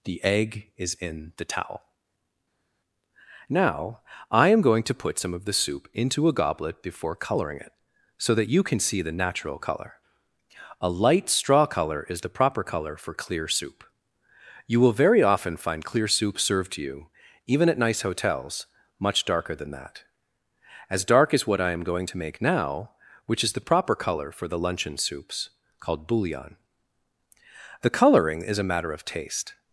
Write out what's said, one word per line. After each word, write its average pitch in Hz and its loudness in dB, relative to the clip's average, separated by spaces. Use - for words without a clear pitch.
The 87 -8
egg 104 0
is 90 -6
in 82 -10
the - -8
towel. - -8
Now, 131 0
I 131 8
am 220 8
going 113 4
to - -4
put - -4
some 90 -4
of 87 -8
the 101 -2
soup - -4
into 135 0
a 156 4
goblet 78 -2
before 82 -6
coloring 73 -4
it, - -18
so - 0
that 107 2
you 185 4
can 110 0
see 95 -2
the 80 -4
natural 85 -4
color. - -6
A 90 0
light 120 4
straw 143 4
color 78 -4
is 87 -8
the - -10
proper 131 0
color 78 -6
for - -12
clear 80 -6
soup. - -6
You 117 2
will 123 8
very 170 4
often 98 2
find 80 -6
clear 110 -2
soup 104 -2
served 95 -2
to 76 -10
you, 69 -10
even 151 4
at 139 0
nice 117 0
hotels, 80 -4
much 101 0
darker 85 -2
than 73 -12
that; 67 -16
as 95 -2
dark 135 6
as 131 0
what 95 0
I 90 0
am 85 -4
going 87 -2
to - -10
make 80 -8
now, 101 -2
which - -2
is 110 -2
the - -8
proper 165 2
color 78 -4
for - -10
the 85 -4
luncheon 87 -4
soups - -8
called 78 -6
bouillon. 85 -4
The 120 2
coloring 87 6
is 98 -4
a 98 -2
matter 85 -2
of 76 -10
taste. - -8